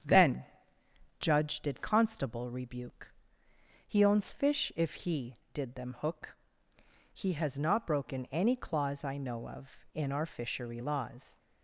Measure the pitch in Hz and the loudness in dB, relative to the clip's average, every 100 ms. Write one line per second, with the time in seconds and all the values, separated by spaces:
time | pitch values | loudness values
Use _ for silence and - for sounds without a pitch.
0 | 143 185 160 123 131 - _ _ _ - | 6 8 8 2 -8 -20 _ _ _ -20
1 | - _ 170 151 156 - 143 135 - 214 | -20 _ 2 2 2 -2 -4 -4 2 4
2 | 226 - 127 117 123 123 123 123 123 _ | 4 0 -4 -4 -6 -6 -6 -8 -8 _
3 | - - _ _ _ _ _ - _ 202 | -20 -20 _ _ _ _ _ -20 _ 6
4 | 202 208 - - 277 294 - - 165 - | 6 6 0 2 2 2 -2 0 0 0
5 | 180 156 120 120 _ - 127 127 123 120 | -2 -2 -4 -12 _ -6 -6 -6 -8 -4
6 | 151 - - - _ _ _ _ _ _ | -4 -4 -14 -18 _ _ _ _ _ _
7 | _ - 190 151 156 135 151 220 - 196 | _ -6 -4 -2 -2 -2 0 0 0 -2
8 | - 131 127 160 208 254 - 156 143 143 | -2 -8 -4 0 2 0 -2 -2 0 -2
9 | 143 143 131 117 123 127 135 - - - | -6 -4 -4 -6 -8 -12 -14 -20 -10 -4
10 | 139 143 160 - 117 - 120 117 127 147 | -2 -2 -4 -6 -6 -6 -6 -6 -2 -2
11 | 117 117 - - _ _ | -4 -10 -16 -16 _ _